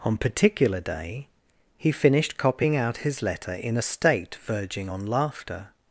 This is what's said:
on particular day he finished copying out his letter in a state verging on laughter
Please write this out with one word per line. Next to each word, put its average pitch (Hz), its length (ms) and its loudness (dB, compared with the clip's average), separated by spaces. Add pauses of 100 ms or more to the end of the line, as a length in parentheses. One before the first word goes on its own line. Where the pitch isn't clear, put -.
on 110 140 2
particular 120 640 2
day 85 460 -8 (480)
he 156 160 0
finished 143 460 4
copying 151 380 0
out 117 220 -2
his 147 240 -4
letter 92 300 -4
in 113 240 -4
a 120 60 0
state - 640 0
verging 98 440 -4
on 95 200 -6
laughter 113 640 -4 (220)